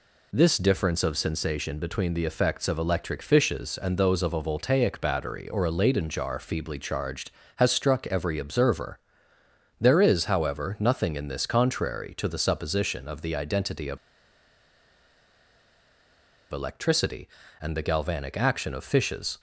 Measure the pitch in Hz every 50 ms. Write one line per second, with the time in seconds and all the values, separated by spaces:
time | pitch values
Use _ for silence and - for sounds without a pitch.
0 | _ _ _ _ _ _ - 110 165 170 - - 90 98 95 - - 90 82 -
1 | - 82 76 - - 80 80 - - 82 78 76 - - 73 76 82 82 - -
2 | 95 87 85 85 82 78 - - 98 82 78 - - - 82 76 82 85 85 82
3 | - - - - - - 147 151 - - - 67 67 - - - - 92 92 87
4 | 95 92 92 87 90 80 78 80 73 78 78 78 - - 135 135 123 98 - -
5 | - 76 69 69 - 62 53 50 - - - 104 90 82 82 85 98 127 - 101
6 | 82 78 - - 65 67 65 - - - - 80 73 80 76 69 - - 80 69
7 | 69 67 67 - - - _ - - - _ - 127 123 - - - 143 131 127
8 | - - 95 92 85 87 78 76 71 73 - 120 127 131 95 - - - - _
9 | _ _ _ _ _ _ _ _ _ _ _ _ _ _ _ _ 113 123 143 175
10 | 208 165 101 85 - - 101 87 78 73 71 73 76 92 104 - 104 117 127 -
11 | - 85 73 73 71 71 65 - - - - 120 123 131 - - - 62 58 53
12 | 52 50 - - - 90 82 78 - - 87 - 85 78 95 101 101 - - -
13 | 64 71 78 76 80 82 78 73 76 76 101 101 95 - 82 - 76 69 69 -
14 | _ _ _ _ _ _ _ _ _ _ _ _ _ _ _ _ _ _ _ _
15 | _ _ _ _ _ _ _ _ _ _ _ _ _ _ _ _ _ _ _ _
16 | _ _ _ _ _ _ _ _ _ _ 78 69 69 67 - _ - 165 160 -
17 | - - - 64 64 _ - - - - - - - 78 78 - 78 - 80 78
18 | 78 87 82 71 69 67 - 92 117 135 - - - - 65 67 - - - 135
19 | - - - 90 92 - - -